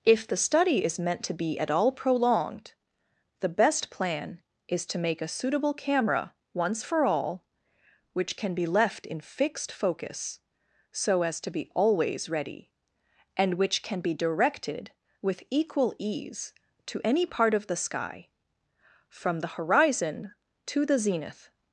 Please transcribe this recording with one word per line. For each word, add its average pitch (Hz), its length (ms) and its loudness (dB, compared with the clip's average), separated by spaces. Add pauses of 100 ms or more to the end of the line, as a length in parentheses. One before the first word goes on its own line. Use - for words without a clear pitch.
If 220 220 6
the 185 120 -2
study 311 460 4
is 170 140 -2
meant 175 280 -2
to - 80 -6
be 160 260 -2
at 151 100 -2
all 180 220 4
prolonged, 240 800 0 (680)
the 180 100 0
best 233 420 2
plan 170 500 -4 (260)
is 180 200 -2
to - 100 -6
make 170 240 -2
a 160 60 -4
suitable 277 460 -2
camera, 226 600 0 (200)
once 180 300 -2
for 320 220 0
all, 170 380 0 (720)
which 180 220 -2
can 185 200 -2
be 175 100 0
left 196 400 0
in - 160 -8
fixed - 500 -4
focus, - 680 -4 (520)
so 190 300 0
as 165 200 -2
to - 100 -8
be 180 240 -6
always 185 540 2
ready, - 420 -6 (640)
and 190 180 2
which 190 280 0
can 185 180 -6
be 165 120 0
directed 165 760 0 (300)
with 190 300 -2
equal 277 480 2
ease - 540 -6 (340)
to - 160 -6
any 302 240 2
part 226 260 2
of 208 140 -2
the 175 100 -4
sky, - 520 -8 (800)
from 170 320 -4
the 165 140 -6
horizon 190 760 2 (320)
to 294 200 -2
the 285 140 4
zenith. 190 520 -2 (220)